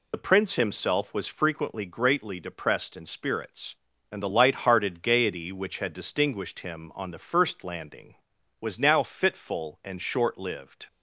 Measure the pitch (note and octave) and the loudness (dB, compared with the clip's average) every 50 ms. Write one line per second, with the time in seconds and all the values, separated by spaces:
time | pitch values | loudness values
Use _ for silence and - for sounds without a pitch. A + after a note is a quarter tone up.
0 | _ _ - - - - F#3 G#3 G#3+ - - - A#2 G#2 F#2+ - - G2+ F#2 F#2+ | _ _ -8 -8 4 6 6 6 6 4 0 0 0 0 0 -2 0 2 2 0
1 | G#2+ - - G#2+ F#2+ - - - D3+ D3+ D3 - D3 - - A2 G#2 F#2 F2 A2+ | 0 -2 -4 -4 -4 -4 -2 0 0 0 2 0 -6 -4 -4 -8 -8 -8 -4 0
2 | A#2+ B2+ C#3+ C#3+ - G#2+ F#2+ F2+ D#2+ F#2 - - - A#2 G#2 F#2+ - - - - | 2 2 2 0 -2 -8 -8 -8 -8 -12 -12 -2 2 2 2 2 0 -8 -12 -12
3 | E2 - - - - C#3 A#2 E2+ - - _ - - - - _ _ _ _ _ | -10 -10 -12 -6 -4 -4 -4 -4 -4 -10 _ -12 -12 -12 -14 _ _ _ _ _
4 | _ _ G#2 G#2 F#2+ G2 F#2+ A2+ B2 C3+ C3+ - - C3 A#2+ A2 G2+ G2 F2 E2+ | _ _ -8 -4 -4 2 6 6 6 6 6 2 4 6 6 6 4 0 -6 -4
5 | F2 A#2 A#2+ B2 A#2+ G#2+ F2+ F2 E2 F2 F#2+ F#2 F#2+ F#2 - - G2+ F#2 D2+ F#2 | 0 2 2 4 4 2 0 -2 -8 -8 -6 -6 -6 -8 -6 -6 -6 -6 -6 -6
6 | F#2 - - C#3+ D3 D3 A#2+ G2+ F2+ - - - - F2+ E2+ D#2+ D#2+ D#2+ - - | -10 -6 0 2 2 2 2 -4 -6 -8 -10 -10 -10 -8 -8 -8 -12 -14 -10 -8
7 | F#2+ F2+ E2+ E2 - - - F3 F3 - - - - F2+ F2 E2+ D#2 D2+ - A#1 | -8 -8 -8 -12 -10 0 2 2 2 2 -2 -8 -8 -8 -6 -6 -8 -10 -14 -18
8 | G#1 - - _ _ _ _ _ _ _ _ _ - A2+ G2 A2 C3 D3 D#3 D3+ | -20 -20 -20 _ _ _ _ _ _ _ _ _ -6 -6 -2 2 4 4 4 4
9 | C3 - - - - F#3 - - - - G2 E2+ D#2+ D#2 - _ - G2 F#2 F2+ | 2 -2 -2 0 0 0 0 -2 -6 -4 -4 -4 -4 -6 -8 _ -10 -10 -8 -6
10 | - - - B2+ A#2+ A2+ - - F#2+ F#2 E2 C#2+ C2+ C2+ - _ - - _ _ | -6 -2 0 2 2 2 0 -4 -6 -6 -6 -6 -10 -16 -18 _ -20 -20 _ _